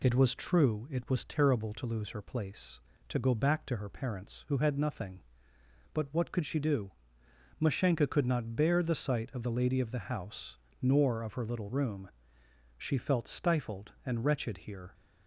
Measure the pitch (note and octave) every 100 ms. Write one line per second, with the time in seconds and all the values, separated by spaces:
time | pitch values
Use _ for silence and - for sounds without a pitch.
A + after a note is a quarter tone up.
0 | B2+ B2 C3 - - F3+ C3+ G#2+ C3+ B2+
1 | - C3 - - C#3+ B2 G#2+ G#2 A#2 A2+
2 | G#2 G#2+ - A#2+ G2 G2+ - - _ _
3 | - C3 B2+ A#2 C#3 D3+ - A2 G#2 -
4 | B2+ G2 G2+ - - C#3 D3+ C#3+ D3 -
5 | F#2+ F#2 - - _ _ - - - -
6 | C#3+ D3+ E3+ - D3+ D#3+ D3+ C#3 G2 _
7 | _ _ _ - - - D#3 - F#3 E3
8 | C#3+ D3+ B2 B2 A2+ A#2 D#3+ F3 E3 E3
9 | - A#2+ A2+ B2 A#2 A#2 B2+ C3 A#2 A#2+
10 | F#2+ A2+ F#2 - - - _ _ B2+ C#3+
11 | C#3 A2+ A2+ B2+ A2 A#2 G2+ C3 C3 G2
12 | F#2+ _ _ _ _ _ _ _ - C3
13 | - B2+ - - F3 E3 - G2 - -
14 | - A#2 B2+ D3 - G2+ - F#2+ F2 -
15 | _ _